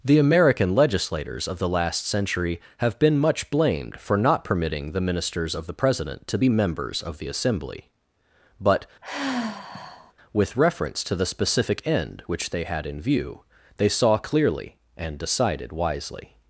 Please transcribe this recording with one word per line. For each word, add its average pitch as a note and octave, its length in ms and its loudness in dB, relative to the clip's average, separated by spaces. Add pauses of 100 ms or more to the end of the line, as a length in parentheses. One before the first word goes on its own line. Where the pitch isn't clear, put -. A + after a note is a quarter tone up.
The C#3+ 140 6
American C#3+ 560 6
legislators F#2 720 0
of F#2 120 -6
the F#2 100 0
last E2+ 380 -2
century F2+ 520 -2 (180)
have A#2+ 200 0
been D3+ 220 4
much D3+ 320 0
blamed D#2 480 0
for - 180 0
not B2+ 260 2
permitting D#2 500 -2
the F#2 80 -2
Ministers F2 520 -2
of E2 140 -8
the - 80 -10
President F2+ 520 -2
to G#2+ 120 -2
be B2+ 120 4
members F2 540 0
of D#2+ 160 -10
the C2 100 -8
assembly; C#2+ 600 -4 (720)
but, G2 260 2 (1500)
with G#2 240 2
reference C3 500 0
to G2+ 100 -2
the F2+ 100 2
specific - 600 0
end D#2+ 380 -2
which - 240 -4
they E2+ 160 -4
had D#2 200 -4
in D2 140 -6
view, F#2 440 -2 (340)
they G#2 100 4
saw G#2+ 300 4
clearly B2+ 580 0 (220)
and D#2+ 200 -6
decided D#2 540 -2
wisely. D#2 640 -6 (140)